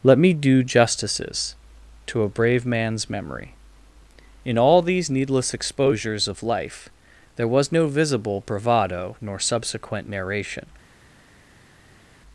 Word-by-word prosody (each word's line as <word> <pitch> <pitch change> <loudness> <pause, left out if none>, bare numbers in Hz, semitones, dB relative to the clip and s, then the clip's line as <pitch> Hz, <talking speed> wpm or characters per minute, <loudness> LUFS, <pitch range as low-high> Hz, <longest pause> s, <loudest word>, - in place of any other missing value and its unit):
Let 130 0 +8
me 180 +5 +6
do 135 -4 +4
justices 120 -2 +1 0.5
to 115 - -1
a 105 - -1
brave 115 +4 +1
man's 115 -3 -2
memory; 80 - -9 0.9
in 125 -2 -3
all 170 +9 +7
these 175 -3 -1
needless 135 -1 0
exposures 110 -7 0
of 100 - -9
life - - -5 0.5
there 115 - -1
was 135 +4 +2
no 165 0 +3
visible 130 -10 -1
bravado 100 -5 -1
nor 100 -3 -9
subsequent - - -3
narration. 100 0 -6
120 Hz, 115 wpm, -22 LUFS, 105-135 Hz, 0.9 s, Let